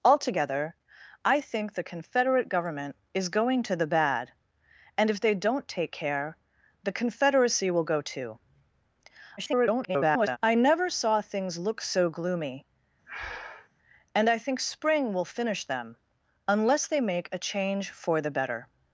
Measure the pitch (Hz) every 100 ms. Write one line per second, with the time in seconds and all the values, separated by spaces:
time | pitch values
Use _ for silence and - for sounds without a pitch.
0 | 233 285 - 170 143 139 156 - _ -
1 | - - 208 285 - 220 208 - 170 175
2 | - 254 254 262 - 180 170 143 143 -
3 | _ 190 180 208 240 262 226 175 156 165
4 | 151 123 123 _ _ _ _ _ - -
5 | 214 202 226 202 202 269 - - 160 -
6 | 151 143 151 - _ _ _ _ - -
7 | 233 - 277 269 240 - 185 175 160 156
8 | - 139 120 107 _ _ _ _ _ _
9 | - - - - - 254 240 240 240 185
10 | 160 151 214 120 220 233 262 330 359 -
11 | 226 214 202 196 185 170 190 226 - 190
12 | 175 165 175 175 147 131 _ _ _ _
13 | - - - - - - _ _ _ _
14 | _ 208 220 226 277 262 - - 311 311
15 | 247 185 175 - 240 190 - 127 113 120
16 | _ _ _ _ - 208 220 294 - 294
17 | 226 175 - 185 - 202 196 196 190 -
18 | - 160 151 143 131 117 123 _ _